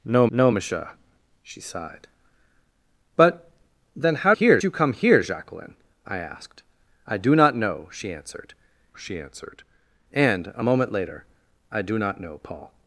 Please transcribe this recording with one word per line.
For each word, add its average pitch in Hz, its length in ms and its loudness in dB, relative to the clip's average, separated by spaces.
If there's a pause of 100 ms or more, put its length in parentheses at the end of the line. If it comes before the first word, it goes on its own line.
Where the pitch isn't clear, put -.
"No 120 240 4
no, 123 240 4
monsieur," 90 400 -4 (520)
she - 180 -20
sighed. - 480 -14 (1080)
"But, 175 340 4 (460)
then, 160 200 0
how 190 180 2
here 214 320 6
you 190 80 0
come 143 220 0
here, 180 300 4
Jacqueline?" - 520 -10 (320)
I 98 120 -8
asked. - 440 -14 (440)
"I 107 100 -6
do 117 180 2
not 151 200 6
know," 87 360 -4
she 95 220 -10
answered - 420 -16 (420)
she - 240 -10
answered. - 440 -16 (480)
And, 107 440 0
a 117 80 -6
moment 127 300 0
later, 87 340 -6 (460)
"I 110 100 -6
do 104 180 -4
not 98 200 -4
know, 82 240 -14
Paul." 73 300 -16 (140)